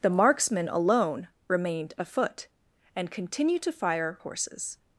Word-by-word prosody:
The 200 - +5
marksmen 200 - +5
alone 180 +4 +2 0.2
remained 170 -3 -1
afoot, 180 +8 -3 0.5
and 180 -2 -4
continued 295 - -1
to 345 - 0
fire 165 - -2
horses. - - -5
180 Hz, 120 wpm, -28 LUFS, 170-245 Hz, 0.5 s, The